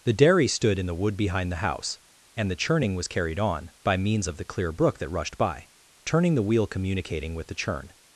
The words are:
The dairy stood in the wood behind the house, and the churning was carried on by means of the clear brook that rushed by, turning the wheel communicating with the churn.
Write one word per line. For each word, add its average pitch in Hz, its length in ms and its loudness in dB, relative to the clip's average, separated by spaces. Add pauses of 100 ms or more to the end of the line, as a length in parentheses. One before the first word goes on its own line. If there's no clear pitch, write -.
The 120 100 2
dairy 147 340 6
stood 101 320 2
in 92 80 -2
the 87 80 -2
wood 101 200 0
behind 95 360 0
the 87 60 -4
house, 82 420 -4 (360)
and 107 140 0
the 92 60 0
churning 131 400 0
was 87 120 -4
carried 82 320 -2
on 87 300 -2 (140)
by 98 140 2
means 101 300 0
of 80 100 -6
the 90 60 -10
clear 87 280 -4
brook 139 260 0
that 67 120 -6
rushed 82 280 -4
by, 85 300 -2 (380)
turning 170 280 4
the 131 80 4
wheel 107 240 2
communicating 90 680 -4
with 80 120 -8
the - 80 -10
churn. 71 380 -6 (220)